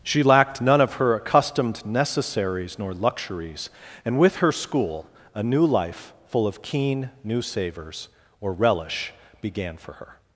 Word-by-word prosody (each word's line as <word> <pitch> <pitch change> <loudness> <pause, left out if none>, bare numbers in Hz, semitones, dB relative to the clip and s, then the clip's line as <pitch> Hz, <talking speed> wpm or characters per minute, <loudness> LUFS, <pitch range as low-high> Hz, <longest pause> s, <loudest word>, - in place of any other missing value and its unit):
She 150 - +2
lacked 135 -1 +6
none 140 +3 +6
of 135 - +3
her 125 -3 +3
accustomed 140 0 +1
necessaries 110 -7 -2
nor 95 -2 -6
luxuries, 90 -6 -4 0.3
and 120 +3 -2
with 185 +3 +6
her 175 -4 +4
school 80 - -3 0.3
a 105 - -4
new 135 +8 +3
life 85 - -1 0.2
full 110 -3 +1
of 100 - -7
keen, 135 -2 -3
new 115 +3 -2
savors 85 -9 -7 0.3
or 100 -3 -4
relish 90 -6 0 0.3
began 100 -6 -6
for - - -16
her. - - -19
115 Hz, 150 wpm, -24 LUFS, 95-135 Hz, 0.3 s, lacked